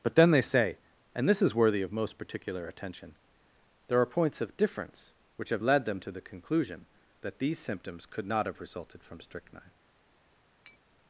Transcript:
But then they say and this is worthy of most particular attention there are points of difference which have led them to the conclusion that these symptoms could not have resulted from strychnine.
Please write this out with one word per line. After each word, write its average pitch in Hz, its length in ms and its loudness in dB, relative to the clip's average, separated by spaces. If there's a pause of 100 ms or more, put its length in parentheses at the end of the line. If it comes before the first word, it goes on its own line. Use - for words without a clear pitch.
But - 120 0
then 165 160 10
they 143 100 6
say 110 360 2 (360)
and 127 140 0
this 202 140 4
is 143 120 4
worthy 107 280 4
of 95 100 -4
most 110 260 -4
particular 92 500 -8
attention - 500 -12 (720)
there 123 120 4
are 123 60 4
points 160 360 -2
of 110 160 -6
difference - 560 -4 (220)
which - 140 -10
have 107 140 -2
led 131 240 2
them 101 140 -4
to 98 120 -10
the 92 100 -12
conclusion 92 680 -6 (340)
that 101 180 -10
these 151 200 -4
symptoms 90 460 -8
could - 200 -8
not 107 200 0
have 92 160 -8
resulted - 420 -14
from 85 160 -18
strychnine. 85 520 -18 (1400)